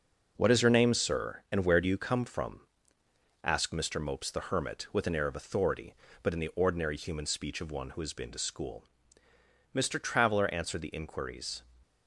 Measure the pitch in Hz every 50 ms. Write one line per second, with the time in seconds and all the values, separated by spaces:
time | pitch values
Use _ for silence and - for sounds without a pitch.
0 | _ _ _ _ _ _ _ - 98 107 123 113 117 120 120 117 120 120 117 -
1 | - - 69 60 55 55 - - _ _ 104 101 90 90 85 85 85 92 95 90
2 | - - 123 127 120 - - - 64 58 101 - - _ _ _ _ _ _ _
3 | _ _ _ _ _ _ _ _ - - 80 76 - - - 80 76 - - 82
4 | 76 71 67 - - - - 85 - - - 87 73 62 55 - - - - 107
5 | - - 82 76 73 71 69 71 - - - 104 95 80 69 - - - - _
6 | - - - - - 101 85 82 80 78 - 87 92 92 87 85 80 76 76 73
7 | - - 82 76 76 - - - 82 73 - - 90 78 76 67 65 65 - 87
8 | 80 76 - - 64 62 - - - - - - 76 64 53 55 _ _ _ _
9 | _ _ _ _ _ _ _ _ _ _ _ _ _ _ - 131 127 - - 156
10 | - - - 131 120 110 104 101 101 90 85 85 85 - - 87 78 - - 78
11 | 78 - - - 67 64 62 62 - - - - - - - - _ _ _ _
12 | _